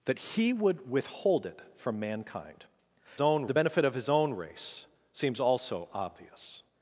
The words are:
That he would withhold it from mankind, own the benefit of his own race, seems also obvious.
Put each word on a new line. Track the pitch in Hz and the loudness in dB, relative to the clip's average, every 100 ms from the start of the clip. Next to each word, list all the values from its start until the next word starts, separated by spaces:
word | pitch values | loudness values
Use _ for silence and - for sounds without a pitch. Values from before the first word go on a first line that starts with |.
That | - 131 | -2 -4
he | - - 233 | -2 0 2
would | 240 208 165 127 | 4 2 2 0
withhold | 131 - - 202 160 | -2 -2 0 4 4
it | 95 - - | 0 -12 -20
from | - 127 107 | -6 -4 -2
mankind, | 107 107 107 95 78 76 - _ _ _ - - | -4 -4 -6 -10 -10 -18 -20 _ _ _ -20 2
own | 147 151 120 | 4 4 2
the | |
benefit | 139 160 - | 2 4 4
of | 139 | 2
his | 127 117 | 0 2
own | 147 151 | 2 2
race, | 104 80 - - - - _ _ | -2 -8 -10 -12 -14 -18 _ _
seems | - 143 117 | -2 -2 2
also | 127 127 - 92 85 | 2 2 0 -8 -6
obvious. | 98 92 - 82 - - - _ _ | -6 -6 -8 -20 -18 -16 -18 _ _